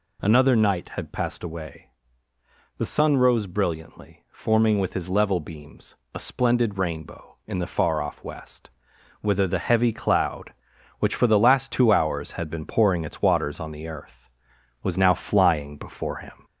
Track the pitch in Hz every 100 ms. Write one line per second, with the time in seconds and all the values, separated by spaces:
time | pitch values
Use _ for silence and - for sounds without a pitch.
0 | _ _ 101 123 131 117 107 90 - -
1 | 78 - 85 - 85 82 78 82 _ _
2 | _ _ _ _ _ _ _ _ 113 -
3 | 151 139 127 120 98 101 92 80 80 -
4 | 73 78 _ - - 110 113 104 92 95
5 | 85 98 101 92 78 80 73 - - _
6 | _ - - - 120 120 113 98 90 80
7 | 76 76 - - - 95 87 - 87 78
8 | 73 - 87 71 - - - _ _ _
9 | _ _ 107 98 95 87 - 117 120 107
10 | - 87 76 71 - _ _ _ _ _
11 | 107 - 120 104 117 135 - - 120 92
12 | 78 73 73 - 80 80 78 - 104 87
13 | 80 - 98 85 73 73 78 76 80 76
14 | - _ _ _ _ _ _ _ 95 87
15 | 95 90 - 101 90 78 71 73 - -
16 | 76 73 85 - _ _